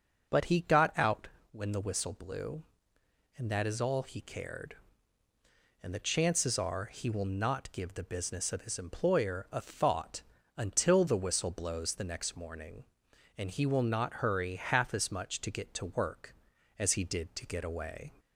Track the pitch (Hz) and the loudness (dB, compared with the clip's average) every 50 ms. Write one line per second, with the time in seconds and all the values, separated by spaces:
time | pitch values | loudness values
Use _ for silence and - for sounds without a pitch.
0 | _ _ _ _ _ _ - 147 - - 175 175 170 - 165 151 160 156 - - | _ _ _ _ _ _ 2 2 4 6 2 2 6 6 6 6 6 6 4 2
1 | - 110 107 - - - - - _ _ - 110 104 101 104 101 98 104 95 - | 2 2 2 0 -4 -20 -20 -20 _ _ -8 -4 -2 -2 0 0 -2 -2 -2 -2
2 | - - - - 87 87 101 98 98 113 143 156 - _ _ _ _ _ _ _ | -2 -4 -6 -8 -8 -6 -6 -4 -4 -4 -6 -8 -10 _ _ _ _ _ _ _
3 | _ _ _ _ _ _ _ - 127 104 107 101 107 107 107 113 117 127 139 135 | _ _ _ _ _ _ _ -6 -4 0 0 0 0 0 0 0 0 0 0 0
4 | 131 - - 101 - - - 95 90 - - - - - - - - _ _ _ | -2 -4 -10 -12 -12 -8 -10 -8 -8 -8 -8 -10 -10 -12 -14 -20 -20 _ _ _
5 | _ _ _ _ _ _ _ _ _ _ _ _ _ _ _ _ - 92 90 - | _ _ _ _ _ _ _ _ _ _ _ _ _ _ _ _ -8 -6 -6 -4
6 | - - - 160 160 170 170 - - 131 - - 92 90 90 92 101 - - - | -2 0 2 4 4 4 4 2 2 2 0 0 0 0 -2 -2 -4 -6 -8 -4
7 | - 120 104 101 101 98 95 98 107 123 135 131 - - - - 92 95 - - | -2 -2 0 0 0 0 0 0 0 0 0 -2 -6 -8 -6 -6 -6 -6 -6 -10
8 | 90 - 90 90 90 - 98 104 - - - 95 - 107 - - 92 85 - - | -8 -6 -4 -4 -4 -4 -4 -4 -2 -2 -4 -4 -4 -6 -8 -6 -8 -10 -4 0
9 | - 175 185 160 113 95 90 92 - - - 123 - - - - 156 139 87 82 | 2 4 4 4 2 2 -2 -4 -8 -6 -8 -8 -8 -8 -2 2 2 4 4 2
10 | - - - - - - - _ _ _ _ - 117 98 - - - 170 180 190 | -4 -8 -12 -14 -14 -16 -20 _ _ _ _ -4 -4 0 0 2 6 8 8 8
11 | 180 - 123 95 95 90 - - - 90 87 - 85 85 82 82 82 - - - | 8 6 4 2 2 0 0 0 0 -2 -4 -2 -4 -4 -2 -2 -2 -4 -4 -4
12 | 101 87 85 80 - - - 87 85 82 82 80 78 82 90 98 - _ _ _ | -4 -4 -4 -4 -4 -6 -6 -6 -10 -10 -10 -10 -12 -12 -14 -16 -18 _ _ _
13 | _ _ - _ - - _ - 101 95 - - 143 139 139 135 123 113 110 110 | _ _ -20 _ -20 -18 _ -6 -6 -4 0 0 2 4 4 4 4 4 2 2
14 | 120 - - - - 113 98 92 90 92 90 90 - - 139 127 127 - - 104 | 0 -2 -2 -2 0 2 2 2 0 -2 -4 -6 -2 2 2 2 2 2 0 -2
15 | - - 98 90 98 - - - - 113 104 - - - - - 104 87 - - | -2 -2 -2 -4 -4 -4 -6 -4 -4 -4 -4 -6 -8 -6 -6 -6 -6 -2 0 0
16 | 98 80 - - - - - - _ _ _ _ _ _ _ - 104 - - 98 | 0 0 -2 -10 -16 -20 -20 -20 _ _ _ _ _ _ _ 0 2 2 2 2
17 | 92 - - 87 82 - - - - - - 87 - 82 82 82 78 80 82 - | 0 0 -2 -4 -4 -4 -10 -12 -8 -4 -4 -4 -4 -4 -4 -4 -6 -6 -8 -12
18 | - 151 - - _ _ _ | -14 -14 -18 -20 _ _ _